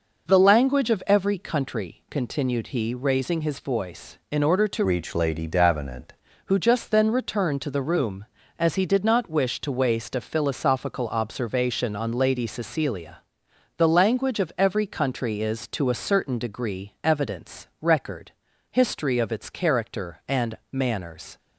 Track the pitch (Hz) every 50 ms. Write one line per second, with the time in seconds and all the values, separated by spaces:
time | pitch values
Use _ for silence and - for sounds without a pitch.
0 | _ _ _ _ _ - 190 185 190 196 208 233 262 269 269 277 247 226 226 180
1 | - - 202 202 175 202 208 180 _ - - 147 131 - - 117 98 85 - _
2 | _ _ - 147 123 117 - - 135 127 123 117 107 - - 120 110 113 123 123
3 | 131 143 135 131 127 - 175 165 151 156 139 - _ 147 127 110 95 90 85 -
4 | - - - _ _ _ 147 147 147 151 180 185 214 202 - - 208 95 90 90
5 | 82 - - 85 82 82 78 80 82 80 80 87 87 87 82 76 71 67 64 64
6 | - - - _ _ _ _ _ _ - 196 190 - 233 240 240 - - - 214
7 | 220 220 220 254 - - - 214 190 160 143 139 - 147 131 143 127 143 175 165
8 | 131 104 95 98 107 _ _ _ _ _ _ - 165 165 - 190 190 156 196 196
9 | 180 220 226 247 226 - 156 156 131 123 - - - 147 127 123 131 123 113 113
10 | - - - 123 - - - 160 151 143 131 - - 147 131 127 - 135 - -
11 | 123 107 113 113 110 110 - - 127 107 127 123 127 123 - - 127 110 104 104
12 | 113 117 117 123 131 135 131 123 120 110 - - 113 - - 160 156 139 107 92
13 | 82 85 87 - _ _ _ _ _ _ _ _ _ _ _ - - 160 165 175
14 | 190 214 247 247 262 262 226 - 185 - - - 196 190 190 214 214 202 - -
15 | 151 131 123 - 135 117 107 104 107 110 110 113 - - - - 143 123 120 -
16 | - - 202 196 - - 127 113 127 110 101 - 123 107 95 92 98 101 _ _
17 | - 160 156 143 143 - 120 82 - - - - - _ _ _ 151 165 160 143
18 | _ - 92 82 - - _ _ _ _ _ _ _ _ _ 247 254 - - -
19 | - 139 127 120 117 98 117 104 - - - - 180 165 139 120 107 _ - 113
20 | 92 87 82 - _ - 135 131 120 113 110 - _ _ - 135 131 123 113 98
21 | 90 82 80 78 - - - _ _ _ _